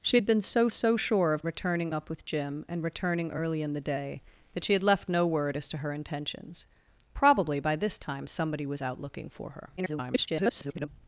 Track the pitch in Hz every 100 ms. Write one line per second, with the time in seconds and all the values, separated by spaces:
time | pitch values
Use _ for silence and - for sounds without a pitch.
0 | - 240 202 220 - 233 233 - 226 226
1 | - 208 165 151 165 - 185 170 170 156
2 | - 160 - 151 143 143 - 170 160 -
3 | 180 170 165 - 165 160 151 147 143 139
4 | 139 139 - - _ 175 - 196 202 196
5 | - 175 175 156 143 143 - 143 147 147
6 | 147 147 147 - - 175 - _ _ _
7 | _ - 285 247 156 143 156 156 208 -
8 | - 139 143 - 160 147 143 143 131 127
9 | 139 - - - - - - - 180 151
10 | 127 - - 160 202 - 143 - 147 -